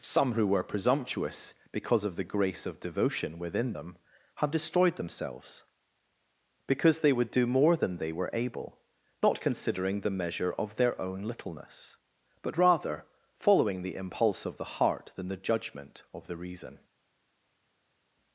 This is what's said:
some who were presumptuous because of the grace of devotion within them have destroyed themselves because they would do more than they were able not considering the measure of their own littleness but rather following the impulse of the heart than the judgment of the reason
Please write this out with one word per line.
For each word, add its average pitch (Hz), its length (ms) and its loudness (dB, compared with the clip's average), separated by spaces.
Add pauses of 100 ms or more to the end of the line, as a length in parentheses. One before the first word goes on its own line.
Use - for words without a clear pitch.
some 135 320 2
who 113 140 4
were 95 160 4
presumptuous 107 880 0 (180)
because 107 320 2
of 92 120 -2
the 92 80 -2
grace 95 420 0
of 85 140 -6
devotion 87 580 -2
within 92 380 -2
them 82 240 -8 (400)
have 147 120 0
destroyed 170 460 2
themselves - 720 -6 (1000)
because 147 340 4
they 147 100 6
would 120 200 2
do 123 140 4
more 135 300 4
than 95 220 -2
they 80 160 -2
were 87 200 -2
able 117 460 -4 (420)
not - 200 2
considering 101 600 0
the 98 160 -2
measure 90 360 -2
of 104 240 -4
their 123 240 0
own 95 220 -4
littleness - 720 -10 (440)
but - 160 -4
rather 165 500 2 (280)
following 110 480 4
the 92 140 -4
impulse 95 480 0
of 92 120 -6
the - 220 -10
heart 101 380 0
than 92 100 -6
the 95 160 -6
judgment 73 600 -4 (100)
of 85 140 -12
the 87 100 -6
reason 87 420 -10 (1600)